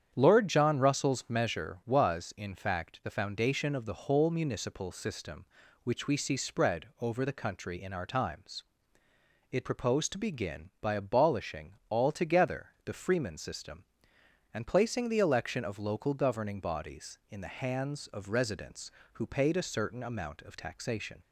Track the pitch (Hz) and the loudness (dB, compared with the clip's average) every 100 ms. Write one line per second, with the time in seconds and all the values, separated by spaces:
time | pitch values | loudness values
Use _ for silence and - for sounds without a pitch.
0 | _ - 139 220 202 151 151 147 139 139 | _ 6 8 8 6 4 6 6 4 4
1 | 143 127 - 117 117 - 82 90 - 139 | 0 0 0 0 0 -2 -6 -8 2 4
2 | 101 85 - - 101 92 104 87 85 - | 4 2 -6 -10 -8 -4 -2 -2 -4 -12
3 | 107 - 101 101 120 139 151 139 110 - | -8 -4 -4 0 0 0 -2 -2 -4 -6
4 | - 143 160 165 151 104 107 - 92 - | 2 4 4 2 0 -2 -6 -6 -8 -4
5 | 107 - - 82 - _ - _ - 117 | -6 -6 -12 -14 -16 _ -20 _ -4 -4
6 | - 143 - 135 - - 135 85 - _ | 0 -2 0 -2 -2 2 2 2 -6 _
7 | 120 113 135 - 113 90 98 90 95 95 | -4 -2 -4 -2 -6 -6 -8 -8 -8 -8
8 | 90 127 104 76 - - _ _ _ _ | -2 -2 -2 -6 -14 -16 _ _ _ _
9 | _ _ _ _ _ 127 - 123 123 139 | _ _ _ _ _ -6 -4 -2 2 2
10 | - 196 226 139 92 73 85 _ 107 107 | 0 -4 -4 -2 -4 -4 -14 _ -2 -2
11 | 101 120 156 117 - 80 78 - _ 110 | 2 4 6 4 -4 -12 -14 -20 _ 2
12 | 135 - 165 175 156 73 - _ - - | 2 0 2 4 4 0 -10 _ -10 -6
13 | - 180 110 78 - - - - _ _ | 0 0 0 -6 -10 -10 -10 -14 _ _
14 | _ _ _ _ _ 107 117 175 220 - | _ _ _ _ _ -10 2 4 4 0
15 | 240 220 185 123 - 127 104 104 104 107 | 0 2 4 4 2 -4 -4 -4 -4 -2
16 | 143 139 139 110 104 101 90 78 78 67 | -2 2 0 0 -4 -4 -4 -4 -6 -12
17 | - - _ 98 87 - 131 131 139 143 | -14 -18 _ -12 -10 -6 -4 -2 -4 -6
18 | - 107 95 113 117 87 73 - - - | -8 -10 0 0 0 -4 -10 -14 -16 -18
19 | - - 113 - 143 175 - - 104 120 | -20 -8 -4 2 2 2 -2 -4 -4 -4
20 | 120 110 78 71 - - 82 - - 110 | -8 -6 -8 -10 -16 -12 -12 -8 -6 -4
21 | - - _ | -6 -14 _